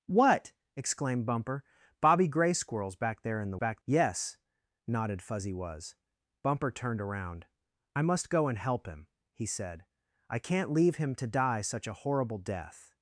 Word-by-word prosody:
"What!" 250 +7 +6 0.2
exclaimed 130 -2 -1
Bumper. 125 +4 -2 0.4
"Bobby 170 +4 +8
Gray 170 +3 +4
Squirrel's 105 - -2
back 110 +3 -3
there 110 -1 -2
in 100 -2 -4
the 95 - -7
back!" 110 +2 -2
"Yes," - - +2 0.5
nodded 110 -5 -2
Fuzzy 100 -2 -5
Wuzz. 85 -3 -8 0.5
Bumper 140 -1 +1
turned 115 -2 -4
around. 95 -4 -6 0.5
"I 145 - +2
must 175 +1 +2
go 155 -4 +4
and 120 - -1
help 120 +3 -2
him," 80 -3 -13 0.2
he 115 - -6
said. 90 -3 -5 0.5
"I 115 - -1
can't 180 +3 -1
leave 165 +1 +5
him 150 -4 -1
to 130 - -4
die 125 -2 +1
such 110 +2 -3
a 110 - -6
horrible 130 -3 -1
death." 95 - -9
115 Hz, 165 wpm, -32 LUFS, 100-145 Hz, 0.5 s, Bobby